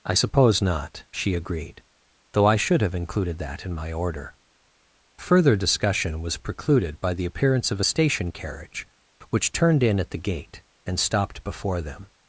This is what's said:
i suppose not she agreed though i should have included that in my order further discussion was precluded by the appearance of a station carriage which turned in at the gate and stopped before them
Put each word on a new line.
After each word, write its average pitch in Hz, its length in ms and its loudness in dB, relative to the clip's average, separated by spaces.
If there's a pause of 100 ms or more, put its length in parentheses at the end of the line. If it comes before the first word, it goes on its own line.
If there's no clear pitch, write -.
i 107 120 0
suppose 117 500 4
not 78 460 -2
she - 240 -2
agreed 85 480 -6 (500)
though 104 140 4
i 107 100 6
should 147 260 2
have 87 120 0
included 87 460 -4
that 71 260 -10
in 90 80 -4
my 80 180 -6
order 80 440 -6 (840)
further 160 380 4
discussion 92 680 -2
was 85 160 -6
precluded 98 640 0
by 90 160 -2
the 90 100 -2
appearance 131 460 0
of 98 80 -2
a 98 40 0
station 98 520 0
carriage - 560 -12 (400)
which - 240 0
turned 160 300 4
in 104 180 4
at - 100 -4
the 101 60 -6
gate 82 460 -6 (220)
and 92 140 -2
stopped - 460 -2
before 92 360 -4
them 78 280 -12 (200)